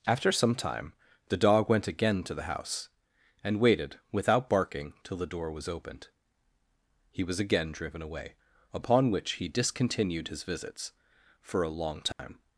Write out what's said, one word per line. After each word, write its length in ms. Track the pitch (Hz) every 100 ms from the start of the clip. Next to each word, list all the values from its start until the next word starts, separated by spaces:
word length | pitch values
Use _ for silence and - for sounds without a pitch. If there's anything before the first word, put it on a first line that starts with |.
| -
After 240 | 123 190
some 240 | 185 117
time 380 | 113 82 57 - _ _ _ _
the 80 | 95
dog 320 | 107 107 107
went 180 | 110 104
again 360 | - 110 98
to 100 | 85
the 160 | 76 78
house, 400 | - - - - _ _ _ _ _
and 160 | 104 104
waited 400 | 120 90 76 - _
without 380 | 101 104 117 139
barking 440 | 98 90 - 76 -
till 140 | - 90
the 100 | 87
door 240 | 87 80
was 160 | 78 78
opened. 400 | 82 - - - _ _ _ _ _ _ _ _ _ _
He 120 | -
was 160 | 90 90
again 320 | 101 98 80
driven 300 | 76 80 85
away, 320 | 78 78 - _ _ _ _
upon 380 | - - 123 135
which 220 | 90 -
he 160 | - 85
discontinued 800 | - 120 - 120 - 98 82 78
his 140 | 80
visits 500 | - 80 - - - _ _ _ _ _
for 220 | - 98
a 120 | 82
long 260 | 80 80 76
time. 380 | - - 62 - _